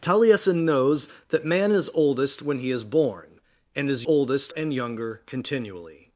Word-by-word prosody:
Taliesin 195 -2 +5
knows 145 -1 +2 0.2
that 160 -1 -1
'man 185 +6 +2
is 195 -5 +2
oldest 140 -3 +1
when 145 -1 -3
he 130 0 -4
is 125 -2 -3
born, 155 +8 -2 0.4
and 140 0 -2
is 130 -4 -2
oldest 140 -3 +1
and 155 -2 -5
younger 115 -3 -6
continually.' 120 - -8
140 Hz, 155 wpm, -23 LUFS, 130-160 Hz, 0.4 s, Taliesin